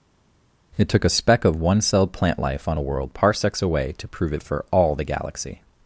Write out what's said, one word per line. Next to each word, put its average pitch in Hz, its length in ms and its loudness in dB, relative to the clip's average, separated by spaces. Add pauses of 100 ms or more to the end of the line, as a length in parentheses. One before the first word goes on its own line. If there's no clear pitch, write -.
(760)
It - 120 2
took - 160 2
a 90 60 4
speck - 360 2
of 80 160 2
one 98 200 4
celled 95 300 2
plant - 280 0
life 69 280 -4
on 78 120 -2
a 73 40 -2
world 67 300 -4
parsecs - 480 0
away 73 380 -2
to - 100 -14
prove 80 240 -4
it 73 100 -6
for 73 300 -6
all 82 240 4
the 78 80 -4
galaxy. - 560 -8 (260)